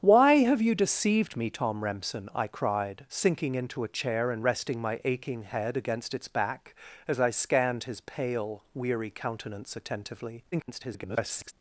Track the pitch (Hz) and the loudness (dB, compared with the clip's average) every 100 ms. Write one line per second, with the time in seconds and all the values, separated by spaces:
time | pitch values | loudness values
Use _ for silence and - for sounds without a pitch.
0 | 190 226 277 294 240 254 226 196 196 - | 10 10 10 8 6 4 2 2 0 2
1 | 208 214 - 120 113 - 120 107 104 101 | 2 2 2 -2 -4 -2 -2 0 -2 -4
2 | - 120 98 - 110 - 117 104 101 98 | -6 -8 -6 -4 -4 -2 0 0 -2 -6
3 | 135 - 190 160 143 131 123 - 113 - | -12 0 0 2 -2 -2 -4 -6 -6 -4
4 | 131 113 123 113 120 123 - 117 113 113 | -2 -2 -2 0 0 0 -4 -4 -4 -2
5 | 135 127 143 120 101 - 110 131 120 113 | -2 -4 -6 -10 -6 -4 -4 -4 -4 -6
6 | - 127 - 117 104 131 - - - - | -6 -10 -6 -2 -2 -4 -14 -20 -20 -14
7 | - 123 123 - - 139 127 120 127 107 | -6 0 2 0 0 2 2 -2 -6 -10
8 | - - 127 120 107 104 _ 139 123 117 | -10 -6 -4 -4 -6 -10 _ -6 -2 -2
9 | 110 - 127 113 110 104 - 113 - 107 | -4 -6 -6 -6 -8 -10 -10 -12 -8 -8
10 | 101 113 117 117 _ 170 - - 131 101 | -8 -10 -10 -12 _ -6 -6 -10 -10 -10
11 | 92 110 107 - - - | -4 -4 -4 -10 -12 -18